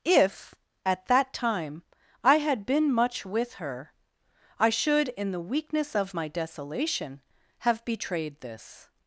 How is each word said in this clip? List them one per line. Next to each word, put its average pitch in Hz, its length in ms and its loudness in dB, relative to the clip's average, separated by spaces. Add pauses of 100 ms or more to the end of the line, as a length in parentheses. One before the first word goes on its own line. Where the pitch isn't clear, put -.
If, 269 520 2 (280)
at 185 240 -2
that 262 240 4
time, 170 520 -4 (400)
I 277 140 8
had 285 300 0
been 294 260 2
much 240 340 0
with 220 300 -2
her, 139 360 -8 (680)
I 226 120 4
should, 294 400 2
in 202 220 -4
the 180 100 -4
weakness 294 540 -4
of 196 200 0
my 160 140 -2
desolation, 151 960 -6 (380)
have 226 260 0
betrayed 165 560 -4
this. - 480 -14 (160)